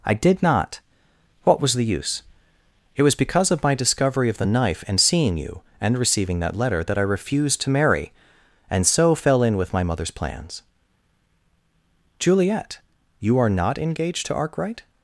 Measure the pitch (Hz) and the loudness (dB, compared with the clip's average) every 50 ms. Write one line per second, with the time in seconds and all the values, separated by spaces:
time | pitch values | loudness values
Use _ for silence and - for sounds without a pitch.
0 | - - 107 107 - 175 190 - - 170 143 95 - - - - _ _ _ _ | -2 -2 -2 2 2 2 2 4 2 2 2 2 0 -2 -8 -20 _ _ _ _
1 | _ _ _ _ _ _ _ _ _ 190 175 - 143 131 117 123 120 110 95 67 | _ _ _ _ _ _ _ _ _ 2 2 4 2 0 0 0 0 0 -2 -2
2 | - - - - - - - _ _ _ _ _ _ _ _ _ _ _ _ - | -4 -6 -8 -8 -12 -18 -20 _ _ _ _ _ _ _ _ _ _ _ _ 2
3 | 143 143 127 - 135 - - 175 190 - 180 151 - 143 139 127 127 - - - | 2 2 2 2 -2 0 2 0 2 2 0 0 2 0 0 0 0 -2 0 0
4 | 139 135 127 135 127 117 104 - 95 95 110 123 127 98 80 - - - 98 92 | 0 0 2 0 0 0 0 0 0 0 2 2 2 0 -2 -4 -4 -4 -2 0
5 | - - 175 170 156 107 85 78 67 - - 85 _ _ _ _ 98 104 123 123 | 2 2 2 2 2 2 0 -2 -6 -8 -12 -14 _ _ _ _ -2 -2 0 0
6 | 123 - - 107 95 92 90 87 85 82 85 98 120 131 98 82 82 - 101 101 | 0 0 0 0 0 0 -2 -2 -2 -2 -2 -2 -2 0 0 -2 -2 -2 0 0
7 | 101 98 101 95 - - 139 143 147 143 139 - - 135 135 139 156 139 92 73 | 0 0 -2 -4 -4 -4 -2 0 0 0 -2 -2 -2 0 0 2 4 2 2 0
8 | 73 - _ _ _ _ _ _ _ _ _ _ _ - 95 95 90 - - - | -2 -8 _ _ _ _ _ _ _ _ _ _ _ -2 -2 0 2 2 2 4
9 | 165 165 160 - - 143 135 123 123 117 107 95 90 - - 92 90 85 82 76 | 4 4 2 2 2 2 4 4 4 2 2 0 -2 -2 -2 -2 -2 -2 -2 -4
10 | 80 - - - 87 67 - - 78 82 - - _ _ _ _ _ _ _ _ | -6 -8 -6 -8 -8 -8 -8 -10 -14 -16 -16 -18 _ _ _ _ _ _ _ _
11 | _ _ _ _ _ _ _ _ _ _ _ _ _ _ _ _ _ _ _ _ | _ _ _ _ _ _ _ _ _ _ _ _ _ _ _ _ _ _ _ _
12 | _ _ _ _ - 175 185 196 180 185 220 202 - _ - - _ _ _ _ | _ _ _ _ 2 2 4 4 2 0 0 -4 -6 _ -18 -20 _ _ _ _
13 | _ _ _ _ - 104 117 120 123 107 98 92 87 104 127 - 156 165 160 - | _ _ _ _ 0 2 2 4 4 2 2 2 0 0 -2 -2 -4 -4 -2 -2
14 | 160 170 170 - - - - - 151 156 - - 170 208 233 - _ _ _ _ | -4 -4 -4 -6 -6 -4 -4 -4 -4 -4 -4 -6 -6 -6 -8 -12 _ _ _ _